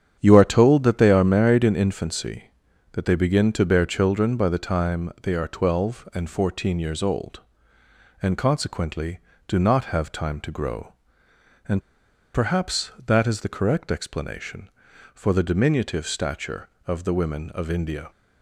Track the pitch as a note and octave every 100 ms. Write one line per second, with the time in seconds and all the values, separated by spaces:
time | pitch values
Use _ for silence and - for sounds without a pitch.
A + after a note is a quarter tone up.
0 | _ _ G2+ G#2 G2 - B2 D3+ B2+ A2+
1 | A2 F#2+ F#2 G2 A2+ A#2+ A#2 F2+ G2 -
2 | E2 - A1+ A1 _ _ _ _ _ -
3 | - F2 F2+ G2 G#2+ G#2+ F#2 F#2 E2+ -
4 | F#2+ G2 A2 B2 F#2 F2 - F2+ F2 E2+
5 | E2+ - - F2 D#2+ - F#2 E2+ G#2 A#2+
6 | - F2+ E2+ - F#2 - F#2+ F2 D#2+ D#2
7 | G2 B1+ - - _ _ _ _ _ _
8 | _ _ F#2+ F#2 B2+ D3 - - E2 D#2
9 | D#2+ F2 _ _ - F#2+ F#2+ C3 - E2
10 | D2+ - D#2+ D2 - D#2 C#2 A1+ - _
11 | _ _ _ _ _ _ - G2 _ _
12 | _ _ _ - G#2+ F3+ - - - -
13 | - A2+ A2+ G#2+ - - G2 D#3 - D#2
14 | - - C#2 G1+ - - - _ _ -
15 | - _ G#2+ F#2 F2 F2 C3+ D3 G#2 E2+
16 | - - D2 D2 - G1+ - _ - E2+
17 | F#2 F2+ E2 D2+ D#2 - D#2+ F2 D#2+ D2
18 | - _ _ _